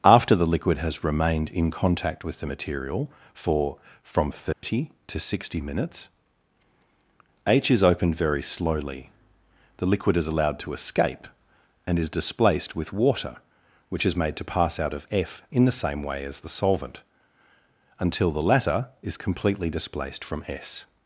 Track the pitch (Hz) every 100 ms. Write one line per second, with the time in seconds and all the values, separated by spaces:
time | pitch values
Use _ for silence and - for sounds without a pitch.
0 | 95 120 - 98 82 82 95 73 80 -
1 | 80 76 82 80 78 - 82 - 92 87
2 | 85 76 82 - 73 69 - 69 67 90
3 | 143 - - - - 76 71 - - -
4 | - - 73 - - - - 113 151 _
5 | - 85 - 98 - 82 73 76 165 -
6 | - _ _ _ _ _ _ _ _ _
7 | _ _ _ _ - 127 - 117 92 87
8 | 87 80 80 71 - - 82 78 71 65
9 | 65 _ _ _ _ _ _ - 95 101
10 | - 87 78 80 76 71 - 69 - -
11 | - - - _ _ _ _ _ - 87
12 | 80 87 - - 110 78 - 87 78 98
13 | 131 123 73 60 _ _ _ _ _ 87
14 | 98 82 78 76 - 92 85 - 76 76
15 | - 101 87 - _ 123 127 123 76 73
16 | 71 69 69 73 80 - 98 95 65 -
17 | _ _ _ _ _ _ _ _ _ -
18 | 90 - 90 76 82 131 87 85 131 _
19 | 104 - - 87 104 101 85 78 - -
20 | 67 - - 78 78 71 - - - _